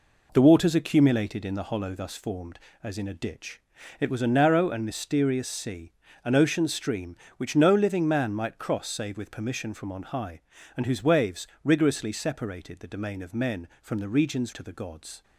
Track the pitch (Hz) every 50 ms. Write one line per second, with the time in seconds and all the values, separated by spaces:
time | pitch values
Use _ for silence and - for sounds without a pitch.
0 | _ _ _ _ _ _ _ 127 127 151 165 160 - 170 151 165 143 - - 156
1 | 143 139 123 113 104 98 - 107 98 98 98 101 92 - 113 104 98 92 92 92
2 | 95 92 - - - 113 98 90 87 87 87 - - - _ _ - 110 95 107
3 | 101 98 92 85 - 95 80 - - - - _ _ _ _ - - - - _
4 | 147 127 131 117 123 117 120 139 147 156 160 165 185 - - 113 110 110 - -
5 | - _ 151 143 143 135 131 127 120 - - - - 120 95 85 82 85 _ _
6 | _ _ - _ _ 120 127 139 156 143 - 175 165 147 - - - 147 117 95
7 | 90 87 85 _ - - _ _ 131 - - 151 151 180 202 208 208 196 190 185
8 | 165 156 156 147 131 107 104 107 110 113 - _ - - 156 107 - - - -
9 | 110 101 98 107 101 - - - 110 120 123 - - 110 101 - - 98 92 95
10 | 92 - - 131 110 90 82 80 _ _ _ - - - _ - 120 120 131 101
11 | 104 147 170 156 120 95 90 - - _ _ _ _ 135 156 151 160 147 135 -
12 | - 110 107 - - 160 135 - 123 104 92 90 - - 90 - - 90 - 98
13 | 107 104 101 92 92 85 101 113 131 127 110 90 85 - _ _ _ - 120 104
14 | 101 101 110 143 160 139 - 127 123 110 - - - - 90 - 104 87 80 78
15 | - - - - _ _ _